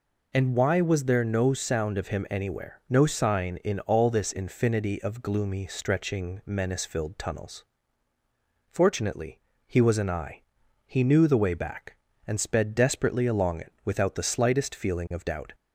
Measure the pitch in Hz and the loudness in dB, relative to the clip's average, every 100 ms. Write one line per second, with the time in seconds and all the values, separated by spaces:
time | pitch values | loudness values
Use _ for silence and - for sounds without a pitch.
0 | _ _ _ 135 131 123 135 175 165 160 | _ _ _ 0 2 2 2 2 2 2
1 | 131 123 117 113 127 135 - 120 107 98 | 2 0 2 2 2 0 -2 -2 0 -2
2 | - 101 - 101 98 80 - - _ 127 | -2 -4 -2 -4 -4 -6 -10 -16 _ 4
3 | 151 - 113 101 90 90 104 98 - 110 | 4 2 0 0 -2 -4 -4 -4 2 2
4 | 117 113 92 - 90 - 120 113 104 101 | 4 2 -2 -6 -8 -2 0 0 -2 -4
5 | 104 117 104 104 101 95 95 - - 95 | -6 -6 -4 -2 -2 -4 -8 -8 -2 -2
6 | - 101 90 92 - 101 92 92 - 82 | -2 -6 -6 -10 -6 -4 -2 -4 -4 -6
7 | 78 - - 78 - - _ _ _ _ | -6 -6 -8 -8 -12 -18 _ _ _ _
8 | _ _ _ _ _ _ _ - 185 - | _ _ _ _ _ _ _ 2 2 4
9 | 104 - 78 - _ _ _ 127 117 107 | -4 -4 -12 -14 _ _ _ 4 4 2
10 | 98 87 69 - _ _ _ _ _ 131 | -2 -4 -6 -14 _ _ _ _ _ -2
11 | 127 151 165 127 98 82 - - - _ | 4 6 6 4 2 0 -6 -10 -18 _
12 | _ _ - 110 - 113 107 110 131 - | _ _ -6 -6 0 0 0 2 2 2
13 | 131 117 123 107 90 82 - _ - - | -2 0 0 2 0 -2 -10 _ -4 0
14 | 95 - - - 120 131 - - 98 87 | 0 -2 -4 0 2 2 -2 -4 -4 -4
15 | 85 85 - 76 64 - _ | -4 -6 -6 -6 -10 -20 _